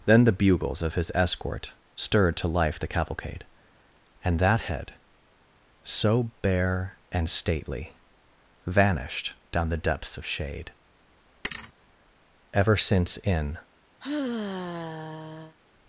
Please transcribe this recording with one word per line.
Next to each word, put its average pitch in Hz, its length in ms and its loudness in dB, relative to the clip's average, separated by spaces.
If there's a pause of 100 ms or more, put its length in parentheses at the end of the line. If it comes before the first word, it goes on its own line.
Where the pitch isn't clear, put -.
Then 113 200 8
the 117 60 8
bugles 90 500 2
of 82 140 -2
his 85 180 0
escort - 600 -2 (240)
Stirred 92 400 2
to - 100 -2
life 80 320 0
the 78 80 -6
cavalcade: - 580 -6 (800)
And 85 140 2
that 101 220 4
head, - 320 -8 (920)
so 117 480 2 (100)
bare 92 560 0 (140)
and 85 180 0
stately 73 640 -2 (720)
Vanished 90 680 0 (180)
down 85 180 -2
the 82 80 -2
depths - 400 -2
of - 80 -14
shade. 71 460 -8 (1800)
Ever 101 240 4
since, - 420 2
in 80 400 -2 (2250)